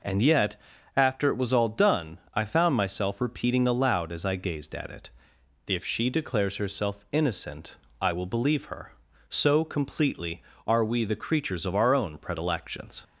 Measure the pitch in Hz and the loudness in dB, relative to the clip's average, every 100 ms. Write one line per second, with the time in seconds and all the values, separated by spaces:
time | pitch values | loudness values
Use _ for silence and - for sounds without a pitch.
0 | 101 98 127 151 104 - - - - - | 0 2 4 4 2 -2 -20 -20 -4 2
1 | 135 - 143 104 123 123 117 - 202 110 | 2 2 0 0 2 2 2 4 2 2
2 | 80 82 _ 107 107 165 170 123 98 - | -4 -14 _ -4 0 2 4 2 0 0
3 | 101 - 123 - 120 123 123 123 131 95 | -2 0 -4 0 0 2 2 2 2 2
4 | 82 85 98 95 92 80 76 73 - - | 0 -2 -2 -2 -2 -4 -8 -8 -8 -12
5 | - - - _ _ _ - 90 - - | -16 -20 -20 _ _ _ -4 -4 -2 -2
6 | 120 160 151 113 98 - 101 - 101 101 | 0 -2 0 0 0 -2 -4 -2 -4 -4
7 | _ 151 151 104 - 73 - - _ - | _ 0 0 0 -8 -10 -12 -16 _ -4
8 | 95 87 90 117 131 151 - - - - | -2 0 -2 0 0 -2 -4 -12 -12 -18
9 | _ _ _ - 147 147 156 147 139 - | _ _ _ 0 4 2 2 -2 -4 0
10 | 147 - 85 - - - - 113 110 120 | -2 0 -8 -8 -14 -10 0 2 2 0
11 | 104 107 - 156 - 90 90 92 120 135 | 0 -2 0 -2 -2 -4 0 2 2 2
12 | 92 76 - 82 87 82 - - - - | 0 -6 -6 -4 -2 -2 -4 -12 -10 -14
13 | - _ | -16 _